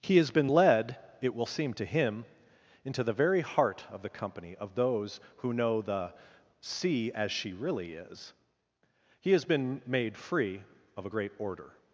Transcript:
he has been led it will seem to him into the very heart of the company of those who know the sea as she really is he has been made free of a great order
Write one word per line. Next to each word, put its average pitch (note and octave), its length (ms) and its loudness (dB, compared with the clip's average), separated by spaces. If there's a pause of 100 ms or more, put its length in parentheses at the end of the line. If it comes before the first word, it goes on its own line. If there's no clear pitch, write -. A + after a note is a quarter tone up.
he F#3+ 160 6
has D#3 140 6
been D3 180 4
led C3+ 520 6 (240)
it B2+ 120 0
will A#2 120 -2
seem C#3+ 300 -4
to A2 100 -4
him A#2 400 0 (600)
into C3 180 -4
the A2+ 100 0
very E3+ 280 2
heart B2+ 480 0
of G#2 120 -12
the G2+ 80 -8
company F2 460 -10
of G2 200 -12
those A#2 440 0 (180)
who B2 160 -4
know A#2 280 0
the G2 320 -6 (480)
sea B2 520 -2
as G#2 180 -4
she - 220 -6
really F#2+ 400 -6
is - 400 -16 (840)
he F#3 120 0
has E3+ 140 4
been C3+ 400 0
made B2 320 0
free G#2 460 -2 (320)
of F#2+ 100 -10
a G2 40 -6
great G2+ 320 -4
order E2 360 -8 (180)